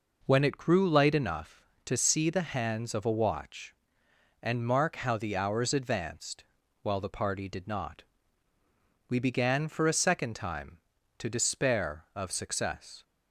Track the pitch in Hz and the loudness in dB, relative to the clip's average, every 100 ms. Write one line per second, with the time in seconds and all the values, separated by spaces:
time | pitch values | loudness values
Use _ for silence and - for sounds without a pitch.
0 | _ _ - 135 143 - - 180 190 151 | _ _ 2 4 4 0 4 4 6 6
1 | 143 151 107 78 80 - _ _ - 123 | 6 4 0 -4 -8 -20 _ _ -4 0
2 | - 160 156 185 151 135 113 110 117 110 | 2 2 2 0 -2 -2 -2 -2 -4 -2
3 | 113 110 107 76 - - - _ _ _ | 0 2 2 0 -8 -16 -18 _ _ _
4 | _ _ _ _ 113 120 117 127 156 - | _ _ _ _ -4 -2 0 2 0 -2
5 | 123 113 107 95 98 110 120 143 123 107 | -2 -2 -2 0 0 0 0 0 0 -2
6 | 80 - - - _ _ _ _ 107 98 | -2 -10 -14 -14 _ _ _ _ -2 -2
7 | 95 - 104 98 98 98 92 104 78 - | -2 -2 -2 -2 -6 -8 -6 -6 -6 -12
8 | _ _ _ _ _ _ _ _ _ _ | _ _ _ _ _ _ _ _ _ _
9 | _ 123 127 127 123 135 156 - 160 156 | _ -2 0 0 2 0 -2 0 2 2
10 | 190 175 131 107 92 76 71 80 _ _ | 2 0 -2 -4 -6 -6 -10 -18 _ _
11 | _ _ 120 117 - - 135 113 80 76 | _ _ -6 -2 -2 0 2 2 0 -6
12 | _ 101 92 - 104 - 101 - - - | _ -8 -6 -6 -6 -4 -2 -4 -12 -20
13 | _ _ _ | _ _ _